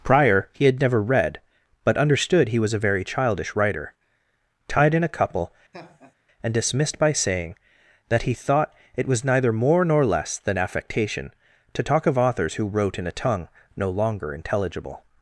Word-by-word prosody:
Prior 130 -8 +5
he 145 - 0
had 130 +1 +4
never 125 -5 +3
read, 100 - +1 0.4
but 110 - +2
understood 145 - +3
he 120 +1 0
was 110 0 0
a 110 - -1
very 100 -3 +1
childish 110 - -2
writer. - - -1 0.7
tied 150 +2 +4
in 165 +1 +3
a 170 - 0
couple, - - -3 0.9
and 115 - -2
dismissed 130 +7 0
by 155 -1 +4
saying, 90 - -1 0.5
that 115 0 +2
he 125 - -1
thought 140 +6 0 0.2
it 125 - -2
was 130 -2 0
neither 130 -2 +3
more 140 +11 +3
nor 150 -4 +3
less - - -1
than - - -3
affectation 70 -1 -4 0.4
to - - -2
talk 155 +3 +1
of 155 -7 +2
authors 125 -10 +1
who 110 -2 -3
wrote 100 -2 -2
in 90 - -5
a 85 - -6
tongue 110 -11 -3 0.3
no 95 -1 -3
longer 100 -6 -3
intelligible. 90 +4 -5
120 Hz, 175 wpm, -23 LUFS, 100-140 Hz, 0.9 s, Prior